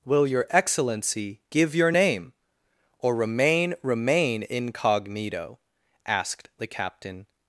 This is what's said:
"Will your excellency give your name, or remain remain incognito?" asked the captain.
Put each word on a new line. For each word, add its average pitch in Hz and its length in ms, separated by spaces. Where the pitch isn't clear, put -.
"Will 143 220
your 131 240
excellency 110 920
give 156 240
your 165 160
name, 165 420
or 123 140
remain 135 720
remain 123 600
incognito?" 104 1160
asked - 520
the 113 100
captain. 95 600